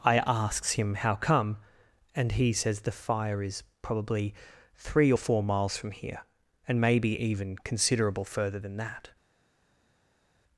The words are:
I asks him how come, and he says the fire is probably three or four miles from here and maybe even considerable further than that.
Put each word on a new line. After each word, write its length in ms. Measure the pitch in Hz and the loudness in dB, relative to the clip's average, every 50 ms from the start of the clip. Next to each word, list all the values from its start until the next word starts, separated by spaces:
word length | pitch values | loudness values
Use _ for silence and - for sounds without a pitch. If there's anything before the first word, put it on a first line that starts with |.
| - | 4
I 140 | 123 120 | 6 4
asks 560 | 117 - - 120 113 107 104 - - - - - | 4 4 2 0 2 0 0 -2 -2 -4 -2 -2
him 220 | - 107 101 101 | 0 0 0 -2
how 200 | 101 - 117 104 | 0 0 0 0
come, 420 | - - - 160 135 107 104 107 - - - _ _ _ _ _ _ _ _ _ | 0 2 4 4 4 4 0 -4 -6 -10 -20 _ _ _ _ _ _ _ _ _
and 160 | 160 123 117 | -2 0 0
he 220 | 101 113 131 120 107 | 2 2 2 2 2
says 280 | - - 117 107 101 | 0 0 -2 -2 -2
the 100 | - 117 | -4 -6
fire 520 | - - - - 113 110 110 107 104 101 101 | -6 -6 -4 -2 -2 0 0 -2 -2 -2 -4
is 180 | 98 98 - - _ _ _ - | -6 -6 -10 -14 _ _ _ -6
probably 500 | - 117 110 104 - 113 107 104 101 104 - - - - - - _ _ | -4 -4 -4 -2 -2 -2 -2 -2 -4 -6 -10 -20 -20 -20 -20 -20 _ _
three 400 | - - - - 156 151 139 | -16 -12 0 4 4 6 6
or 60 | 123 | 4
four 260 | 113 - - 120 107 | 2 2 0 0 2
miles 340 | 101 104 101 98 98 98 - | 2 0 0 0 0 -2 -4
from 140 | - - 107 | -6 -8 -10
here 320 | 101 - - - - - - _ _ _ _ _ _ _ _ - | -10 -10 -10 -10 -10 -12 -16 _ _ _ _ _ _ _ _ -2
and 120 | 123 117 | 0 2
maybe 400 | 117 117 120 120 113 110 110 - | 4 4 4 4 2 2 0 0
even 360 | 117 110 107 101 101 95 92 | -2 -2 -2 -2 -4 -6 -8
considerable 680 | - _ - 123 107 - - 135 113 110 104 95 101 98 | -10 _ -6 -4 -2 0 0 2 2 2 0 0 -2 -6
further 360 | - - - 104 101 98 101 | -4 -4 -2 -2 -2 -4 -6
than 180 | 101 98 98 | -8 -8 -8
that. 340 | 104 113 110 98 - - - _ _ _ _ _ _ _ _ _ _ _ _ _ _ _ _ _ _ _ _ _ _ _ _ _ _ _ _ _ | -8 -8 -8 -10 -14 -18 -20 _ _ _ _ _ _ _ _ _ _ _ _ _ _ _ _ _ _ _ _ _ _ _ _ _ _ _ _ _